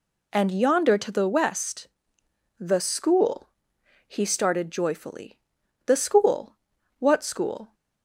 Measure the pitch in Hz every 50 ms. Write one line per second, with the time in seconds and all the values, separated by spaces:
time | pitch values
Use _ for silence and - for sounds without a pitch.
0 | _ _ _ _ _ _ - 208 202 190 185 190 240 269 311 359 339 254 208 202
1 | - - 196 214 196 190 220 311 320 - - - - - - - - _ _ _
2 | _ _ _ _ _ _ _ _ _ _ _ _ 185 170 196 180 - - - -
3 | - 320 349 370 - - - - - _ _ _ _ _ _ _ _ _ _ _
4 | _ _ - - 202 196 - - 214 185 175 175 175 165 - - 175 160 160 -
5 | - - - - - - _ _ _ _ _ _ _ _ _ _ _ - 262 269
6 | - - - 415 403 - - - - - _ _ _ _ _ _ _ _ _ _
7 | 247 285 302 - - - - - - - - - 220 _ _ _ _ _ _ _